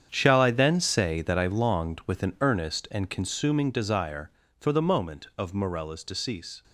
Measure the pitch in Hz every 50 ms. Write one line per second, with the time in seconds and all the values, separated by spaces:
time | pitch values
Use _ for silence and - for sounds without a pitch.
0 | _ _ - - - 139 135 131 131 123 120 123 135 147 170 180 - - - 120
1 | 98 82 80 82 85 - 90 90 90 90 98 110 117 120 101 85 82 82 80 -
2 | - - 95 - - 98 - - 139 139 120 90 80 78 - - - - - 107
3 | 95 - - - 95 - - - - 147 151 147 143 135 123 127 107 101 110 98
4 | 87 78 73 73 76 - _ _ _ _ _ _ - 147 147 156 160 175 190 139
5 | 92 82 78 - - - _ - 101 85 92 98 98 92 87 80 80 78 80 80
6 | - - 92 - - 139 113 85 80 - - - _ _